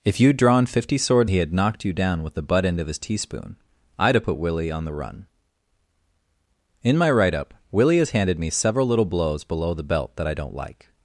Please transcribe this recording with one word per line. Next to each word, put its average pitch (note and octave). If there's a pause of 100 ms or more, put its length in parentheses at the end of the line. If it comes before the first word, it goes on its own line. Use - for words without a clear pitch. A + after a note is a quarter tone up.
"If G2+
you'd C3+
drawn B2
fifty A#2+
swords A#2+
he F#2+
had E2
knocked G2
you G2
down F2
with D2+
the D#2+
butt F2+
end F2
of D2+
his D#2
teaspoon - (420)
I'd B2+
have -
put D2
Willie E2
on D#2+
the D#2
run D2 (1600)
in B2+
my E3
write G2
up. C#2+ (160)
Willie C#3+
has D#3+
handed F#2
me D#2+
several A#2+
little A#2
blows E2
below E2+
the D#2
belt D2
that D#2+
I D#2
don't D2
like. - (140)